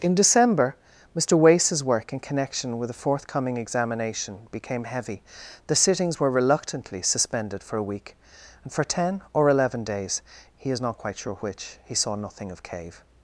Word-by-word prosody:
In 175 +1 +2
December 205 - +6 0.4
Mister 165 +1 +3
Wace's 165 -1 +6
work 120 -4 -1
in 135 - -6
connection 135 -3 -4
with 120 0 -5
a 125 - -11
forthcoming 140 -2 -2
examination 115 -2 -4
became 120 +1 -7
heavy, 115 -4 -8 0.5
the 155 - 0
sittings 180 -3 +4
were 140 -3 +2
reluctantly 130 -6 0
suspended 105 -4 0
for 110 - -7
a 105 - -3
week, 100 0 -10 0.5
and - - -14
for - - 0
ten 180 +2 -2
or 150 -1 +3
eleven 130 -4 +2
days 100 -4 -4 0.3
he 135 - -5
is 125 -1 -3
not 120 -4 -4
quite - - -8
sure - - -7
which - - -10
he - - -12
saw 105 - +1
nothing 100 -1 -10
of 90 - -15
Cave. 85 -2 -13
125 Hz, 170 wpm, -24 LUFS, 110-150 Hz, 0.5 s, December